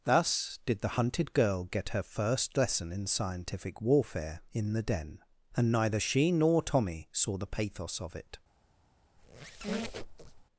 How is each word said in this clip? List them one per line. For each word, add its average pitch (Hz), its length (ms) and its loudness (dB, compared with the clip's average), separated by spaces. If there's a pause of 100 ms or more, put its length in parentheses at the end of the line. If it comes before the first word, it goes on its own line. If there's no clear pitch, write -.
Thus - 600 2
did 107 140 0
the - 180 -2
hunted 127 380 0
girl 98 320 4
get 92 240 -4
her 104 140 -2
first - 540 -2
lesson 87 360 0
in 101 120 -4
scientific 92 760 -4
warfare 104 600 2 (120)
in 104 180 -2
the 110 120 0
Den, 80 360 -4 (380)
and 117 160 4
neither 110 260 2
she 147 320 2
nor 165 320 4
Tommy 90 480 -2
saw - 260 -2
the 98 140 -6
pathos 101 500 -4
of 87 140 -8
it. - 240 -12 (2250)